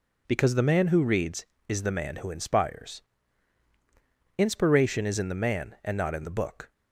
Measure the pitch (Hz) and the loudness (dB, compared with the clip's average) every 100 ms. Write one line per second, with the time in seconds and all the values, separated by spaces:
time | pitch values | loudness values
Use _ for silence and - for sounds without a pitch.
0 | _ _ - 120 131 123 131 165 185 175 | _ _ -4 0 2 2 4 4 4 2
1 | 127 104 82 - - _ - 101 101 92 | 4 2 0 -8 -16 _ -6 -4 -2 -2
2 | 78 - 95 85 - 113 82 50 - - | -6 -8 -8 -10 0 2 2 -4 -16 -18
3 | _ _ _ _ _ _ _ _ _ _ | _ _ _ _ _ _ _ _ _ _
4 | _ _ _ - 208 - 170 147 131 - | _ _ _ -2 -2 2 4 6 4 0
5 | 107 104 92 92 117 98 65 - - 101 | -2 -2 -2 -2 -2 -2 -6 -10 -6 -2
6 | 82 80 80 95 87 _ - _ _ | -2 -4 -6 -4 -6 _ -20 _ _